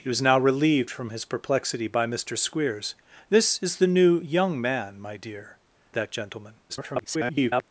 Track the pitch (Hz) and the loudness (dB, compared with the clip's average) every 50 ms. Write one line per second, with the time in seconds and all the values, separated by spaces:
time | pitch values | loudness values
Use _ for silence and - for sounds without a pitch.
0 | _ 131 120 120 135 135 131 131 127 135 131 139 151 160 151 139 120 - - - | _ -4 -2 2 4 6 6 6 6 4 2 4 2 4 4 2 0 -2 -6 -10
1 | 127 110 110 113 - _ - 120 - - 135 131 - - - 120 113 107 104 117 | -10 -10 -10 -10 -8 _ -8 -8 -2 0 0 0 0 -4 -4 -4 -6 -2 0 0
2 | 117 117 120 117 - - 117 113 - - - 160 151 131 107 104 101 - - _ | 0 0 -2 -6 -6 -6 -4 -4 -4 -4 -2 -2 -2 -2 -2 -4 -8 -12 -14 _
3 | _ _ - - - _ 196 220 220 - - - 196 180 - - 185 180 180 185 | _ _ -20 -20 -4 _ 4 4 4 4 -2 -2 -4 -6 0 2 2 4 6 6
4 | 180 175 170 165 165 139 147 175 190 190 165 127 117 123 135 123 104 98 98 98 | 6 6 6 4 0 -2 0 0 0 0 0 -2 -2 -2 -2 -2 -6 -8 -12 -14
5 | 101 104 107 104 107 110 104 101 107 - - _ _ _ _ _ _ _ - 117 | -12 -12 -12 -12 -12 -12 -12 -12 -14 -18 -20 _ _ _ _ _ _ _ -6 -6
6 | 107 - - 117 104 98 - 110 104 107 110 _ _ _ - - - - 139 127 | -6 -4 -6 -8 -8 -8 -10 -16 -16 -16 -20 _ _ _ -12 -12 -10 -6 -6 -6
7 | 107 - - 160 117 123 131 143 131 113 120 127 - _ | -6 -4 -4 -4 -4 -2 0 0 0 2 0 -2 -2 _